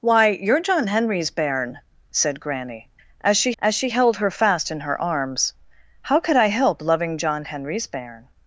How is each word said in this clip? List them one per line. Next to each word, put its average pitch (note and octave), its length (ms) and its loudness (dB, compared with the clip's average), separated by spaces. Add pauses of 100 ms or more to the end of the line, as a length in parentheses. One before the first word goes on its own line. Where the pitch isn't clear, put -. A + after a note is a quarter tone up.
'Why, A3+ 260 6
you're G#3 320 2
John E4+ 260 2
Henry's G3+ 420 0
bairn,' C3 500 -2 (300)
said C#3+ 300 -2
granny, B2+ 500 -8 (320)
as G#3 160 2
she B3 220 0
as A3 160 0
she B3+ 160 -2
held A#3 280 2
her G3+ 120 0
fast F#3+ 400 0
in D#3 120 -6
her C#3+ 200 -4
arms C#3 540 -4 (480)
'how C#4+ 160 2
could E4 180 2
I A3 120 4
help G#3 340 0
loving D#3+ 340 0
John D3+ 280 -4
Henry's D3 420 -8
bairn?' A#2+ 400 -10 (200)